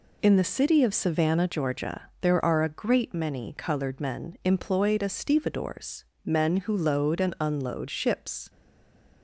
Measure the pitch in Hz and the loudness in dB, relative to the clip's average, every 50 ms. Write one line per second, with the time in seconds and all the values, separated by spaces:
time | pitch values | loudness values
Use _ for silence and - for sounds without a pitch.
0 | _ _ _ _ - 208 202 190 180 - - - 269 302 320 302 262 214 - - | _ _ _ _ 4 6 6 6 4 2 2 0 2 4 4 4 4 4 2 0
1 | - 185 160 165 160 156 160 165 180 175 - 156 135 131 127 - - - - - | 0 0 2 2 2 2 4 2 0 0 0 -2 -2 -2 -2 -4 -6 -8 -8 -10
2 | - - _ _ - 180 180 175 - 170 165 156 156 156 156 - - 214 247 254 | -12 -20 _ _ 2 2 2 4 4 2 2 2 0 -2 -4 -6 0 2 2 2
3 | 226 - - 170 160 156 143 127 117 101 - - - - 151 135 139 131 135 - | 2 -2 -4 -4 -4 -2 -4 -4 -6 -8 -10 -8 -4 -4 -2 -2 -2 -4 -4 -4
4 | 147 135 123 120 135 - 185 - _ 185 190 185 - - 190 185 202 208 214 208 | -4 -4 -4 -6 -8 -12 -12 -4 _ 0 0 0 0 -2 0 0 2 0 0 0
5 | 202 196 - - - - 285 302 302 - - 123 69 - - - - - - - | -2 -4 -4 -6 -2 0 0 0 0 -2 -4 -4 -6 -6 -8 -10 -12 -12 -12 -12
6 | _ _ _ _ _ 170 160 156 156 160 175 190 - - 208 196 160 156 143 143 | _ _ _ _ _ 0 0 2 2 2 0 0 -2 -2 -2 0 0 0 2 2
7 | 147 151 165 165 185 185 - _ 151 151 151 143 131 123 - - 131 135 - - | 0 0 0 0 -2 -2 -2 _ -2 -2 -2 -2 -4 -4 -6 -6 -8 -8 -8 -4
8 | - 247 - - _ - - - - - _ _ _ _ _ _ _ _ _ _ | -2 -2 -2 -2 _ -12 -10 -10 -12 -14 _ _ _ _ _ _ _ _ _ _
9 | _ _ _ _ | _ _ _ _